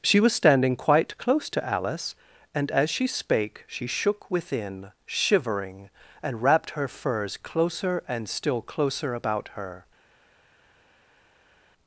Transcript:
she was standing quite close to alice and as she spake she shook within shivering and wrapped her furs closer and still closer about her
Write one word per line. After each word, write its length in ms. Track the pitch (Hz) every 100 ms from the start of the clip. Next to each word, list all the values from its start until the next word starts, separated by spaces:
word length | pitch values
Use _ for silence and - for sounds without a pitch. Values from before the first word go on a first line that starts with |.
she 160 | - 202
was 140 | 226
standing 420 | - 170 135 131
quite 400 | 127 - 151 165 -
close 300 | - 302 -
to 120 | -
alice 520 | 131 98 95 165 - - _ _ _
and 160 | 147 143
as 180 | 139 151
she 160 | -
spake 580 | 254 - - 120 107 - -
she 180 | -
shook 460 | 123 - 202 208 -
within 560 | 175 - 127 101 95 95 _
shivering 840 | - - - 196 117 101 95 95 98 _ - -
and 180 | 147 117
wrapped 300 | 123 156 -
her 160 | 151 139
furs 500 | - 151 113 101 -
closer 640 | - 160 170 - 185 180 -
and 200 | 120 107
still 340 | - 156 123
closer 520 | - - 143 - 139
about 360 | 120 113 107 -
her 360 | - 95 90 _ _ _ _ _ _ _ _ _ _ _ _ _ _ _ _ _ _ _ _